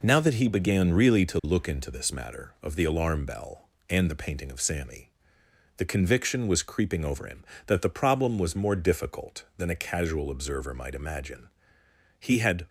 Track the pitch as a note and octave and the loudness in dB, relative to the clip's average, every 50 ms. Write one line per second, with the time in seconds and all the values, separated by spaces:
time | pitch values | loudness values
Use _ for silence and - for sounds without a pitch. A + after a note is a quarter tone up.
0 | - A2+ C3+ D#3 D#3 E3 C3 A2 B2+ A#2 G2 G2+ F2+ G2 G2 F#2+ F#2 F2 E2 F#2+ | 4 6 4 6 6 4 2 4 2 2 2 2 2 4 4 4 4 6 6 6
1 | A#2+ B2+ A2+ G2+ F#2 F2 - E2 - D2+ F2+ E2+ - - D2 C#2 - - B1+ C2 | 6 6 6 6 4 2 0 -2 0 2 0 0 0 -2 -6 -6 -6 -8 -10 -6
2 | - - - C2 A#1 A1+ - - - - _ _ - D2+ D2+ F2 E2+ D#2 D#2+ E2 | -6 -6 -6 -6 -10 -10 -12 -14 -14 -16 _ _ -10 -8 -2 0 0 2 2 0
3 | E2 E2 D#2+ D2+ C#2+ C2 A1 - - - - - _ _ _ _ _ - F2 F#2 | 0 0 0 -2 -4 -6 -8 -10 -12 -14 -14 -18 _ _ _ _ _ -2 0 2
4 | F#2 E2 D2 - - - D2 C2+ C#2 C2+ C2 - - - D#2+ C#2+ C2 A#1+ A#1+ - | 2 0 -2 -4 -6 -8 -6 -6 -8 -12 -6 -4 -2 -2 -2 -4 -6 -10 -14 -18
5 | - _ _ _ _ _ _ _ _ _ _ _ _ _ _ - F#2 - - G#2 | -20 _ _ _ _ _ _ _ _ _ _ _ _ _ _ -6 -4 0 2 2
6 | F#2 F2 B2 - - - - B2+ A#2+ G2+ F2+ - - - - - G#2 E2 F#2 E2+ | 4 4 4 2 2 -2 -2 -2 2 2 2 0 0 -4 -2 -2 0 0 0 -2
7 | D#2 D2 C#2+ - - - - - - - - - - - G#2 F2+ - G2 - - | -2 -4 -4 -6 -8 -14 -14 -16 -20 -20 -20 -20 0 0 0 2 2 -2 0 2
8 | - C3 C3+ C3 C3 B2 A#2 G2+ F2+ D#2+ - G2 G2+ G#2 G2+ F#2 E2 F#2 E2+ - | 2 2 4 4 2 0 2 0 0 0 0 0 0 0 0 2 2 2 2 2
9 | - C#2+ - - - - _ - - _ _ - F2 E2+ F2 - - - - F2 | -2 -8 -8 -12 -14 -12 _ -18 -20 _ _ -6 -4 -4 -4 -4 -4 -4 -2 -2
10 | F2 E2 D#2+ D#2 C#2+ C#2+ C2+ C2 C#2 D2 C#2 C2+ C2+ C#2+ C2 B1 B1 C2+ - C#2 | -2 -2 -2 -4 -4 -4 -6 -6 -6 -6 -6 -6 -6 -8 -10 -10 -10 -10 -10 -8
11 | C#2+ D#2 D#2 C#2+ C#2+ - - - - _ _ _ _ _ _ _ _ _ _ _ | -8 -8 -8 -8 -10 -12 -16 -16 -20 _ _ _ _ _ _ _ _ _ _ _
12 | _ _ _ _ - - B2 A#2 A2+ A2 F2 E2+ E2 - | _ _ _ _ 0 2 2 4 4 0 0 -2 -6 -10